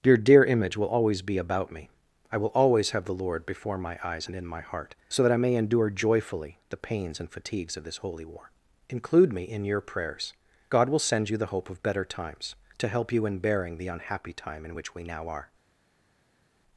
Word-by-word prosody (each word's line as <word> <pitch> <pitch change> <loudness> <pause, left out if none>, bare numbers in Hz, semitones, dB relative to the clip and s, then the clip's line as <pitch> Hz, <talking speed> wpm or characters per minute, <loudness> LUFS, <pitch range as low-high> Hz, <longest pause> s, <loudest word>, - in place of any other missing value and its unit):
"Your 130 -1 +9
dear 135 +5 +10
image 120 -5 +2
will 105 - +1
always 110 -5 +2
be 95 +1 -3
about 90 -2 -2
me; - - -15 0.4
I 110 - 0
will 110 +1 0
always 125 -6 +6
have 105 -5 -3
the - - -4
Lord 95 -1 -5
before 100 -2 -6
my 85 -2 -8
eyes 85 -3 -5
and 85 - -11
in 90 -2 -9
my 85 -1 -9
heart, - - -10
so 135 - +2
that 120 -1 +6
I - - +4
may 125 +1 +3
endure 110 -1 +2
joyfully 105 -6 -1
the - - -8
pains 95 -9 -6
and - - -10
fatigues - - -7
of - - -12
this - - -9
holy 80 -1 -9
war. 80 - -18 0.4
Include 135 - +5
me 90 -1 -5
in 105 0 -7
your 100 0 -1
Prayers; - - -6 0.4
God 120 +2 +5
will 155 +2 +2
send 110 -5 +2
you 110 - -1
the 110 -1 -4
hope 95 -1 -4
of 95 -1 -13
better 100 -2 -1
times - - -9 0.2
to - - -1
help 120 0 -3
you 115 -2 +2
in 100 -3 -4
bearing 95 -5 -1
the 90 +2 -9
unhappy 85 -2 -8
time 75 0 -11
in 85 +1 -13
which 85 -2 -10
we 85 - -12
now 85 -1 -9
are. 80 - -9
105 Hz, 220 wpm, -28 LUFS, 90-115 Hz, 0.4 s, dear